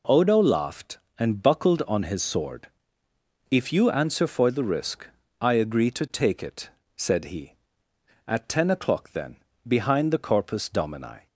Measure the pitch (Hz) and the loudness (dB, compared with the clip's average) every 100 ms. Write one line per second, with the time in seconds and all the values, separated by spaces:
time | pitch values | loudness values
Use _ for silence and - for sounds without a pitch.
0 | - 139 185 220 180 82 73 - - - | 6 4 6 4 4 2 -2 -10 -16 -18
1 | _ - 117 104 135 156 185 170 - 104 | _ -2 -2 2 2 4 2 0 0 -2
2 | 82 95 - 87 71 62 - _ _ _ | -2 -4 -2 -2 -4 -10 -18 _ _ _
3 | _ _ _ _ _ 131 127 170 240 135 | _ _ _ _ _ 0 2 0 2 0
4 | 156 - 170 - 123 131 117 80 - - | -2 -2 -4 0 0 0 -2 -4 -4 -10
5 | - _ _ _ 120 120 110 113 120 - | -16 _ _ _ 0 2 2 2 0 -2
6 | - - 123 90 71 - - _ _ - | -6 0 -2 -2 -8 -12 -18 _ _ -8
7 | - 107 - 87 69 _ _ _ _ _ | 0 0 -2 -12 -12 _ _ _ _ _
8 | _ _ - 113 - 156 175 190 - 87 | _ _ -6 -6 -2 0 0 0 0 -2
9 | - 80 69 65 _ _ 117 120 110 139 | -2 -10 -10 -16 _ _ -2 -2 2 0
10 | 156 156 - 104 - 107 - 101 76 73 | 2 -2 2 0 2 -6 -4 -4 -4 -8
11 | 60 57 _ | -14 -18 _